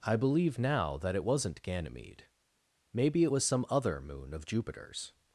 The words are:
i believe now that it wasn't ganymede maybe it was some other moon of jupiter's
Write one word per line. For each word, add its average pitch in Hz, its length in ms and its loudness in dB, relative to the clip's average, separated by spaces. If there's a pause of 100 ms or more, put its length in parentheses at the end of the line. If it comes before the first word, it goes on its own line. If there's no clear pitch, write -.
i 113 120 2
believe 139 420 2
now 117 400 0
that 92 180 0
it 95 80 0
wasn't 104 400 0
ganymede 76 640 -6 (680)
maybe 147 300 4
it 151 100 4
was 135 140 2
some 127 260 2
other 117 300 0
moon 69 340 -10
of 78 100 -8
jupiter's - 680 -6 (220)